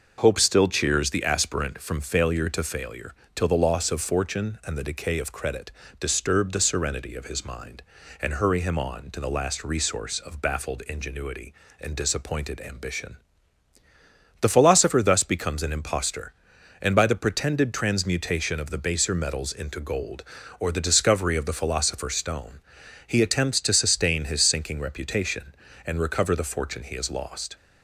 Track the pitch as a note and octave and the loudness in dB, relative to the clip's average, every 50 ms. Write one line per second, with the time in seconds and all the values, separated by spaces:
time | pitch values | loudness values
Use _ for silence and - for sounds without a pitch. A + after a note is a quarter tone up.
0 | _ _ _ - - A2+ G2+ - - - - G2 G2 F#2 - - - D2 D2 D2 | _ _ _ 6 6 6 8 8 2 4 6 6 4 6 4 2 2 4 2 2
1 | D2 - - - - D#2 D2 D2 - - - D2 D2 C2+ B1+ - - - E2+ D2+ | 2 0 -2 -2 0 0 0 0 0 -2 -2 -4 -4 -4 -6 -10 -6 -4 -4 -4
2 | D2 - - F2+ E2 E2 E2+ D#2+ D#2+ E2 - - D#2 - - D2 B1+ A1+ A#1 A#1+ | -4 0 2 2 4 4 2 0 0 -2 -2 -4 -4 -4 -6 -8 -8 -10 -12 -14
3 | A1 - - _ - _ _ - F2+ D#2 F2 E2+ E2 E2 E2+ F2 - - F2 E2 | -14 -16 -18 _ -20 _ _ 0 2 2 4 4 4 4 4 2 0 -2 -2 -2
4 | - - F2 F2+ F#2+ - - G2+ G#2 G#2+ G#2+ - - - D#2+ C#2+ - - F2 - | -2 0 2 0 0 0 -2 -4 -4 -4 -6 -8 -8 -6 -6 -6 -6 -6 -8 -6
5 | - - E2+ D#2+ C2+ - - - - D2 C2 B1+ - - - - - - - - | -4 -4 -2 -2 -4 -6 -8 -6 -6 -6 -6 -6 -12 -16 -20 -20 -20 -20 -10 -6
6 | - F2 - - - G2 F#2 G2 G#2 F#2+ F#2 G2 - - - F#2 D#2+ C#2+ C2+ B1+ | -4 -2 -2 0 0 2 2 2 2 2 0 0 2 2 2 0 -2 -2 -2 -6
7 | A#1+ A#1+ - B1 - - - - - C2 B1 A#1+ B1 - A#1+ - - _ - - | -8 -8 -10 -10 -10 -8 -8 -8 -8 -8 -12 -10 -12 -14 -16 -20 -20 _ -20 -20
8 | - - - - - - D2 C#2+ G#2 G2 F#2 F2+ F2 F#2 E2 D#2 C2 C2 A#1+ A#1 | -20 -20 -8 -4 -4 -4 0 2 4 4 4 4 2 0 0 0 -2 -2 -6 -10
9 | C#2 C2 - - C#2 C2 C#2 C#2+ C2+ C#2 - - - - D#2+ D#2+ - - - A#1 | -12 -12 -10 -6 -4 -2 -2 -2 -2 -4 -6 -6 -4 -4 -2 0 0 -2 -2 -4
10 | A1 A1+ - - - - - D2 - C#2+ C#2 C2+ - - C2 B1+ - - D2 D2 | -6 -6 -8 -8 -8 -10 -12 -4 -2 -2 -2 -2 -4 -4 -6 -6 -6 -8 -6 -6
11 | C#2 C2+ C2 C#2 C#2 C#2 B1+ - A#1+ - _ - - - - _ - D#2 D2+ C#2+ | -6 -6 -6 -6 -6 -6 -8 -10 -12 -16 _ -20 -20 -20 -18 _ -8 -6 -4 -2
12 | C#2+ - - - - - D#2+ D#2 D2 - C2+ - - - C2 B1 - - - - | 0 0 0 -2 -2 -4 -4 -4 -4 -6 -8 -8 -10 -12 -12 -10 -10 -8 -8 -8
13 | - - - - _ _ _ _ _ _ _ _ _ _ _ _ _ _ _ _ | -10 -10 -18 -20 _ _ _ _ _ _ _ _ _ _ _ _ _ _ _ _
14 | _ _ _ _ _ _ _ _ - A2 - B2+ C#3 E3 F#3 F3+ - E3+ - B2+ | _ _ _ _ _ _ _ _ 0 6 8 8 10 10 8 8 6 6 4 4
15 | G2+ G2 F#2 - - - F#2 F#2 - E2 D2+ C#2+ - D2+ D#2 D#2 D2 - - C#2+ | 6 6 4 4 4 0 -2 -2 -2 -4 -2 -2 -2 -2 -2 -4 -4 -2 -2 -2
16 | - - - - - - _ _ _ _ _ _ - - - - - G2 G2 G#2 | -2 -2 -6 -6 -14 -14 _ _ _ _ _ _ -20 -20 -16 -2 0 4 6 6
17 | A2 A2 A#2 - - A2 - - - D3 D3+ C#3+ C#3 B2 - - A#2 G#2+ G2+ G2 | 6 6 4 2 2 0 0 2 0 0 2 2 2 0 2 0 0 2 2 2
18 | F2+ F#2+ F2+ E2+ - - F2 D#2+ - - E2+ D2+ D2 D2 - - D2 E2+ F2 D#2+ | 2 0 0 0 0 -2 -2 -2 0 -2 -2 -4 -4 -4 -6 -4 -2 -2 0 0
19 | - - F#2+ E2+ D#2 C#2 C#2+ C2+ C2+ C#2 - - - C2+ - D2 C#2+ D2 C#2 C2+ | 0 0 0 0 0 -2 -4 -4 -6 -6 -6 -8 -8 -8 -8 -8 -6 -4 -4 -4
20 | - - - - - - - - - - - - A2+ A2 F2 F#2 E2+ F2+ - - | -4 -8 -10 -14 -14 -18 -20 -18 -18 -18 -8 -4 -2 -2 0 0 0 4 2 4
21 | - A2+ G#2+ F#2+ F#2 F2 E2 D#2+ D2 F2 E2+ - - D#2+ D#2+ D#2 D2+ - - - | 6 6 4 4 4 0 0 0 -2 -2 -2 -2 -2 0 0 0 0 0 -2 -4
22 | D2+ C#2 - - - E2+ D#2+ C#2+ A1+ G#1+ - - _ _ - - - - - - | -6 -4 -4 -4 -4 -4 -6 -6 -8 -12 -18 -20 _ _ -20 -20 -20 -20 -20 -20
23 | - - - A#2 A2+ G#2+ - - C3+ C3+ B2+ - - - G2+ - - - - - | -8 0 4 4 4 4 4 2 2 2 0 0 0 4 2 4 4 2 2 2
24 | - E2+ E2 D#2+ D2+ C#2+ D#2+ C#2+ - - - D#2+ D#2 - D#2+ D2 C#2+ C2+ - - | 2 2 2 0 -2 -2 0 2 2 2 2 0 -4 -6 -6 -6 -6 -6 -6 -8
25 | - - - G#2+ F#2 - - - - - - _ - - - - - - D#2+ E2 | -8 -2 -2 -2 -2 -2 -4 -6 -8 -16 -20 _ -20 -20 -20 -12 -8 -4 -2 0
26 | E2 D#2 - - G2 F#2+ F2 D#2 D#2+ - - - C2+ C2 - A#1+ - - - B1+ | 0 0 2 0 2 2 2 0 0 -4 -4 -4 -4 -4 -6 -12 -10 -10 -8 -6
27 | C2+ - B1 C2 C2+ - - - - - - _ _ _ _ _ | -6 -4 -4 -6 -6 -6 -10 -10 -10 -10 -12 _ _ _ _ _